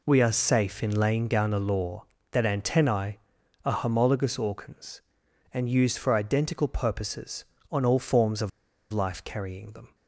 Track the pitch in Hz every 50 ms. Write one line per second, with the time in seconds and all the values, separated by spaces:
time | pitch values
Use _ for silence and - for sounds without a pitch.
0 | _ 147 143 131 120 113 110 - - - 143 135 104 95 - - 123 104 104 107
1 | 107 107 110 113 117 113 123 107 107 107 104 101 98 101 101 95 90 87 92 98
2 | - _ _ _ _ _ - 127 113 107 101 101 101 - - 165 156 131 107 98
3 | 98 101 101 - _ _ _ _ _ _ _ _ _ 143 123 - - 117 117 117
4 | 120 127 139 131 135 120 - - 117 104 107 - - - - _ - - - -
5 | _ _ _ _ _ _ _ _ _ _ - 127 127 120 127 127 127 123 - -
6 | - 135 117 107 107 107 139 143 151 - 175 - 151 135 - - - 113 - -
7 | 107 - - - - - - - - _ _ _ _ _ 175 139 131 123 127 127
8 | - - - 123 113 110 110 107 110 98 _ _ _ _ _ _ _ _ 110 107
9 | 98 92 90 - - - - 107 98 92 92 95 104 104 107 110 113 - _ _
10 | _